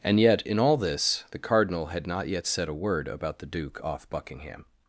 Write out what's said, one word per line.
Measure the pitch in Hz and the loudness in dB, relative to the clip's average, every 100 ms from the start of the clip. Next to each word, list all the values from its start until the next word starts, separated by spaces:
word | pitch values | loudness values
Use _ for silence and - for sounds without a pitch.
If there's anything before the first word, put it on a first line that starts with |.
And | - 104 | 4 6
yet, | 113 104 | 8 6
in | - 104 | 2 2
all | 131 151 | 4 2
this, | 90 73 - - - | 0 0 0 -2 -6
the | - | -12
cardinal | - 110 101 85 78 | 2 4 4 0 -4
had | 87 76 | -6 -4
not | 90 90 | -4 -2
yet | 90 - | -4 -2
said | - 82 | -2 -4
a | |
word | 76 101 82 69 | -4 -2 -2 -4
about | 78 80 - | -6 -6 -6
the | |
Duke | 73 82 71 - | -8 -6 -6 -6
off | 78 71 - | -6 -6 -8
Buckingham. | 76 - 67 78 - - _ | -10 -8 -14 -14 -16 -20 _